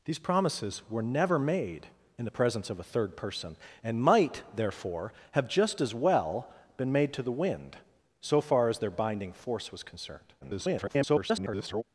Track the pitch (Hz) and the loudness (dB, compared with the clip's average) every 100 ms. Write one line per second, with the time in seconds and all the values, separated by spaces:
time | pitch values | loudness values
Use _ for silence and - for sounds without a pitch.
0 | - 160 - 185 180 - 104 - - 113 | -6 -4 2 4 4 0 -6 -8 -6 -2
1 | 110 139 180 165 139 185 104 78 - _ | 0 2 2 2 2 0 -4 -8 -14 _
2 | _ - 117 - 123 110 - 92 85 123 | _ -8 -8 2 2 2 -4 -8 -2 -2
3 | 101 - 104 - 85 78 - - 113 113 | -2 -4 -8 -8 -10 -14 -18 -8 -4 2
4 | 143 226 151 - - 107 104 - 98 85 | 6 6 4 -2 -8 -2 -2 -2 -6 -6
5 | 104 - - 143 131 185 214 - 127 113 | -8 -12 -2 -2 2 2 2 0 -4 2
6 | 165 156 80 104 123 - _ - 131 139 | 4 4 2 -4 -8 -20 _ -6 0 2
7 | 147 143 123 123 185 82 69 - _ _ | 2 -2 -4 -2 -2 -4 -10 -18 _ _
8 | _ _ - 147 147 131 117 113 104 90 | _ _ 2 2 4 4 4 2 -2 0
9 | 110 104 98 - - 113 - 92 - 87 | -2 -2 -6 -8 -6 -6 -6 -14 -16 -14
10 | - 76 _ _ - 98 185 175 101 143 | -14 -14 _ _ -10 -4 -2 -2 0 0
11 | 135 147 - 220 190 101 - - - | 4 2 2 -2 0 -4 -4 -6 -4